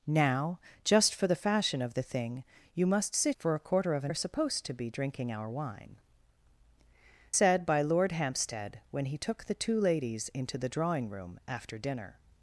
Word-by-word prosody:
"Now 150 +2 +3 0.2
just 215 +1 +7
for 195 - +1
the 180 - +4
fashion 205 -7 +2
of 125 -2 -3
the 130 - -1
thing 125 0 -5 0.3
you 180 +1 +2
must 200 +2 +2
sit 290 -3 +3
for 165 -1 0
a 155 - -1
quarter 180 +1 +1
of 140 -1 -2
an 170 - -2
are 170 - -2
supposed 275 - -1
to 145 - -5
be 120 -2 -6
drinking 135 0 -4
our 110 0 -7
wine." 140 -3 -8 1.3
Said 185 -3 +6
by 155 -3 +3
Lord 170 +5 +3
Hampstead 120 -7 -2
when 140 -1 -3
he 145 +3 -4
took 225 +7 -5
the 210 - -2
two 225 +1 0
ladies 125 - +1
into 130 +1 -5
the 130 -1 -3
drawing 155 -3 -1
room 95 -3 -12
after 115 -3 -8
dinner. 120 -4 -7
145 Hz, 190 wpm, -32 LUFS, 125-180 Hz, 1.3 s, just